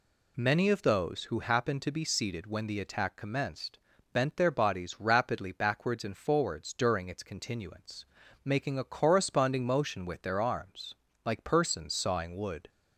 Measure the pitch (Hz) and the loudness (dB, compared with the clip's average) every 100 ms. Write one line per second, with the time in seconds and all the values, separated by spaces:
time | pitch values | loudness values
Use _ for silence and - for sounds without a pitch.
0 | _ _ _ - 123 156 196 202 135 104 | _ _ _ -2 2 4 4 4 4 4
1 | 85 - - 113 - 117 - 139 - 151 | 2 -6 -4 -4 2 0 2 -4 -4 -4
2 | 160 - 107 82 101 107 110 104 95 - | -2 -2 -2 -4 -6 -4 -2 -4 -4 -4
3 | 95 - 104 127 117 80 - _ _ _ | -4 -4 -6 -4 -4 -8 -14 _ _ _
4 | _ 120 139 - 175 131 104 92 87 - | _ -2 -2 2 2 4 2 2 -6 -4
5 | 104 117 - 117 95 - 104 101 123 117 | 4 4 4 -4 -6 0 0 0 -4 -4
6 | 107 95 - 147 113 78 - - 120 104 | -6 -6 0 2 2 -4 -10 0 2 2
7 | 90 87 - 101 - 117 92 - - - | -2 -12 -12 -12 -8 -6 -8 -12 -18 -18
8 | - _ - - 135 135 - 135 - - | -18 _ -20 -12 -2 -2 0 -6 -6 2
9 | 151 190 - 147 131 131 123 135 147 101 | 4 4 4 2 2 2 2 0 0 -6
10 | 90 80 92 95 120 92 - - - - | -6 -6 -2 0 0 -2 -8 -14 -14 -16
11 | _ _ 120 113 - 165 170 - 76 - | _ _ -4 -4 2 2 2 -4 -4 -2
12 | 104 90 85 87 104 78 - _ _ | 0 0 -2 -6 -6 -6 -12 _ _